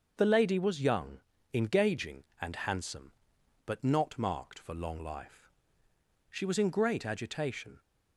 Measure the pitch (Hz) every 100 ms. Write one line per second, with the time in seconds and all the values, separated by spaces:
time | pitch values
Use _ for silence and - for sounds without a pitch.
0 | _ - 208 220 214 185 190 156 135 107
1 | 67 69 _ _ _ 123 110 190 214 180
2 | 76 69 - _ 85 85 - 95 - 76
3 | 67 _ _ _ _ _ - 107 131 151
4 | 151 - 104 76 - - - 82 82 80
5 | 80 73 69 - _ _ _ _ _ _
6 | _ _ _ - 190 190 202 196 220 214
7 | 107 107 113 - 147 - 107 101 _ _
8 | _